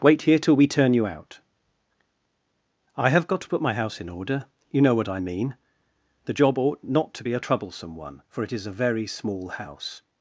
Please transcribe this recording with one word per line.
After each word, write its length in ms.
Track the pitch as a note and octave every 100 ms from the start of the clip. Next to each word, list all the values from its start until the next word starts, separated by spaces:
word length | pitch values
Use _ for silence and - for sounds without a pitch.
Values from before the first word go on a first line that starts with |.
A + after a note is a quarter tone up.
"Wait 220 | C#3+ D#3
here 160 | - D#3
till 160 | D#3+
we 120 | C#3 C#3+
turn 260 | D3 C3
you 120 | A#2+
out." 340 | G#2 F2+ - - _ _ _ _ _ _ _ _ _ _ _ _ _ _ _ -
"I 120 | B2+
have 180 | E3 E3
got 140 | F#3
to 60 | -
put 140 | E3+
my 120 | D3
house 280 | A2 A2 -
in 80 | F2
order. 360 | F2 F#2+ C#3 - _ _
You 100 | C#3
know 140 | C#3
what 120 | A#2 G2+
I 120 | F#2+
mean. 380 | F#2 F2+ B2+ - _ _ _ _ _ _
The 80 | -
job 240 | A2 C#3 C3
ought 220 | C3+ D3+
not 300 | - C#3 D#3
to 80 | -
be 120 | A2
a 60 | A#2+
troublesome 560 | - B2+ F#2+ - E2+
one, 260 | D#2+ D2 - _
for 140 | -
it 100 | G#2+
is 140 | A#2 G2+
a 40 |
very 360 | F#2+ B2 A2+ G#2+
small 420 | - G#2+ F#2+ F#2
house." 540 | - G2 C#2+ - - _ _